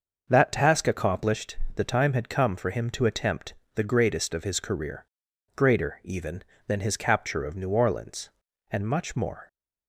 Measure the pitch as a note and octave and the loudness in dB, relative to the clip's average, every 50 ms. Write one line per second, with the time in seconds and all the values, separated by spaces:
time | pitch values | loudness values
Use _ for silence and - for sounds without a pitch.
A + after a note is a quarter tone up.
0 | _ _ _ _ _ _ B2 B2+ - - - - C#3 D3+ D#3+ - - B2+ A2 - | _ _ _ _ _ _ 6 6 6 4 2 2 4 4 4 4 2 0 0 2
1 | - G#2 F#2 - - G#2+ G#2+ - - - - - - - - - G2 - - A#2+ | 0 0 0 2 0 0 0 0 -4 -10 -2 -2 -2 -2 0 -2 -2 0 2 2
2 | C#3 C#3+ B2+ B2+ A2+ _ - - C3 A2+ F2+ F2 - F#2 - A#2+ A#2 A#2 - - | 2 2 2 0 -2 _ 0 0 0 0 0 -2 -4 -4 -2 -2 -4 -4 0 2
3 | B2 A2 - - - A2+ E2 C#2 - - - - _ _ _ - G#2+ G#2 B2 A#2+ | 2 2 2 0 -2 -2 -2 -2 -8 -16 -18 -18 _ _ _ -4 -2 2 2 4
4 | A#2 G#2 - D#2 - - E2 E2 - G2+ F2 - - - G#2 C#2+ D2+ D2 - - | 4 4 2 -2 -4 -4 -4 -4 -4 -4 -4 -4 -2 -4 -4 -4 -4 -8 -8 -12
5 | - _ _ _ _ _ _ _ _ _ _ - C#3 C3 A#2+ G#2 D#2+ D2+ - - | -18 _ _ _ _ _ _ _ _ _ _ 2 4 4 4 4 2 -4 -6 -10
6 | - F#2 F#2 F2+ D#2+ D#2 E2 F#2+ - _ _ _ _ - G#2 G2 F#2+ A2 - - | -10 -8 -6 -6 -6 -6 -8 -8 -12 _ _ _ _ -4 -2 0 0 -2 -4 -2
7 | - - A2 - - - - D#2+ D2+ D2 F2 F#2+ F#2+ F#2 G2 A2+ B2 A2+ C#2+ A1+ | 2 2 2 2 0 -4 -4 -4 -4 -4 -6 -6 -4 0 2 2 4 2 2 -2
8 | A1 G#1 - - - - _ _ _ _ _ _ _ _ - G#2 G2+ A2 C3+ E3+ | -6 -10 -12 -14 -14 -14 _ _ _ _ _ _ _ _ -4 -4 -2 -2 -2 -2
9 | - - - B2 G2 - - - - _ _ _ _ _ _ _ _ | -4 -4 -4 -4 -4 -4 -6 -10 -18 _ _ _ _ _ _ _ _